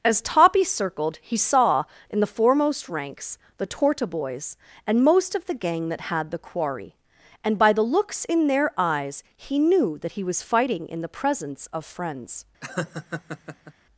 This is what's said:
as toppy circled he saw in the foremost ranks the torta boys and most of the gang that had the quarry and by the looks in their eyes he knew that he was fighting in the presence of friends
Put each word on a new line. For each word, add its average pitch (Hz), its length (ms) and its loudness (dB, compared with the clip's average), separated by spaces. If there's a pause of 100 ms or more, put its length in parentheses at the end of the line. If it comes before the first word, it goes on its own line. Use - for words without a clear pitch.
as 226 160 2
toppy 359 440 6
circled 160 580 -4
he - 160 -6
saw 208 460 4 (260)
in 208 120 0
the 208 120 0
foremost 277 560 2
ranks 143 480 -8 (220)
the 196 80 -4
torta 285 400 0
boys 143 500 -8 (300)
and 226 160 4
most 359 320 4
of 349 100 -4
the 349 80 -6
gang 165 360 -4
that - 200 -6
had 160 220 -4
the 165 80 -6
quarry 135 560 -6 (480)
and 214 120 0
by 214 160 6
the 214 120 2
looks 294 420 0
in 330 220 2
their 277 320 2
eyes 147 440 -4 (140)
he 277 220 -4
knew 294 400 2
that - 140 -6
he 202 100 -6
was 180 180 -4
fighting 233 480 -2
in 165 120 -8
the 165 140 -10
presence 165 560 -4
of 160 140 -8
friends 147 640 -10 (1500)